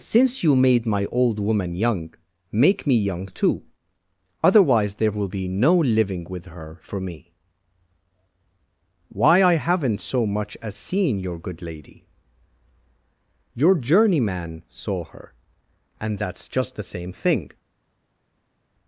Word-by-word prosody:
Since 255 +1 +4
you 150 -4 +4
made 125 -2 +3
my 100 -2 0
old 120 -3 +1
woman 100 -4 -1
young, 95 -5 -2 0.4
make 150 - +2
me 135 - +4
young 95 -4 -2
too; 95 - -1 0.8
otherwise, 125 - +4
there 110 0 0
will 105 -1 -3
be 95 0 -5
no 120 - +3
living 110 - 0
with 90 -2 -8
her 80 -2 -12
for 100 - -7
me." 85 -3 -9 1.8
"Why 170 +7 +4
I 180 -2 +5
haven't 145 - -1
so 125 +4 +1
much 105 0 -4
as 110 -3 -5
seen 170 - +1
your 90 -2 -5
good 85 0 -9
lady." 80 -4 -12 1.5
"Your 165 +10 +4
journeyman 120 - +1
saw - - -3
her, - - -18 0.6
and 110 -1 -4
that's - - -3
just - - -2
the - - -6
same 90 +1 -4
thing. - - -1
105 Hz, 130 wpm, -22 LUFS, 90-135 Hz, 1.8 s, I